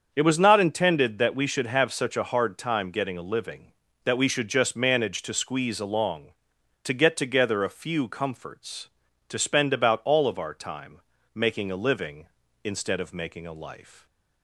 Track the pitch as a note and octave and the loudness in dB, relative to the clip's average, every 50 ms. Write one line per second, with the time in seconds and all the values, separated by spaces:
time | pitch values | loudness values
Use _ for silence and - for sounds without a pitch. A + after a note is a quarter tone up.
0 | _ _ _ C#3+ D3+ D#3+ D#3 D#3+ F#3+ G#3 G#3+ G#3 F#3+ D#3+ - - F3+ F3+ E3+ C#3+ | _ _ _ 2 2 4 4 6 8 8 8 8 6 2 2 2 2 2 4 4
1 | C3 A#2 G#2+ G2+ A#2+ A2 - C3 C#3+ C3+ - C#3+ B2 A2 A#2+ C3+ C3 A2+ - - | 2 0 2 2 0 0 2 -2 -4 -2 -2 -4 -4 0 2 2 2 2 0 -4
2 | B2+ A#2 - A#2 G2+ - - B2 A#2+ G#2+ F#2 - - B2 A#2 G#2+ F#2+ F#2 F2 G#2+ | -4 -2 -2 -4 -4 0 0 0 0 0 -2 -6 -4 -2 -2 -2 -2 -2 -2 -4
3 | G2+ F#2+ F2+ F2 E2+ F2+ A2 A#2 G2 E2+ D2 C#2 D#2+ - _ _ _ _ _ _ | -4 -2 -4 -8 -6 -4 -4 -4 -4 -6 -14 -14 -20 -20 _ _ _ _ _ _
4 | _ B2+ B2 B2 C3+ B2+ - C3 A#2 G2 - C3+ B2 - - A#2 B2+ C3 B2+ B2 | _ 0 2 2 2 0 0 -2 -4 0 2 2 2 2 0 0 2 2 2 2
5 | A2+ G#2 F2+ - - - G#2+ - - - B2+ C3 B2+ A#2+ G#2 - G#2 G2 G#2 A2 | 0 -2 -4 -8 -10 -6 -6 -6 -6 -4 -4 -4 -2 -4 -4 -4 -4 -2 -2 -2
6 | A2 G2 E2 D2+ C#2 C#2 _ _ _ _ _ _ _ _ _ _ _ - C3+ B2 | 0 -2 -4 -8 -14 -20 _ _ _ _ _ _ _ _ _ _ _ -6 0 4
7 | D3+ E3 - - D3 B2 A#2+ C3 B2+ A2 A2 G2+ G2 F#2 - - - D#3 E3 D#3 | 4 2 4 0 -6 0 2 2 2 4 2 0 0 -2 -4 -8 -8 -4 -2 -2
8 | B2+ G#2 - - C#3 C#3 A#2+ - - - - _ - - - - - _ _ _ | -2 -2 -4 -6 -6 -6 -6 -10 -14 -18 -18 _ -16 -14 -14 -14 -16 _ _ _
9 | _ _ _ _ _ _ - - - - - D3 D3 C#3 C3 B2 B2+ A#2 A2 A2 | _ _ _ _ _ _ -6 -4 -2 2 2 2 4 2 2 4 4 4 4 2
10 | _ C#3 D3 D#3 D3 A#2+ F#2 F#2+ E2 D#2 D2+ _ - F#2 E2 D2 C#2+ D2+ D2+ D#2 | _ 2 2 2 2 0 -2 -4 -8 -8 -10 _ -10 -10 -10 -10 -12 -18 -20 -20
11 | _ _ _ _ _ _ _ A2+ A2+ A2+ - A2 G2+ F#2+ F#2+ F#2 G#2+ C3+ C3+ G2+ | _ _ _ _ _ _ _ 0 0 0 0 -2 -6 -6 -6 -2 0 0 0 0
12 | - D#2 D2 D2+ D#2 _ _ _ _ _ _ _ _ G#2+ G2 - - - F#2+ F2+ | -4 -10 -10 -16 -20 _ _ _ _ _ _ _ _ -8 -6 -6 -4 -4 -2 -4
13 | F2+ - - F2 E2 E2 - F2 E2 E2+ D#2+ D#2 D#2 C#2 C2 - - - - - | -4 -8 -6 -8 -8 -8 -10 -12 -14 -12 -12 -12 -14 -14 -16 -18 -20 -20 -20 -20
14 | _ _ _ _ _ _ _ _ | _ _ _ _ _ _ _ _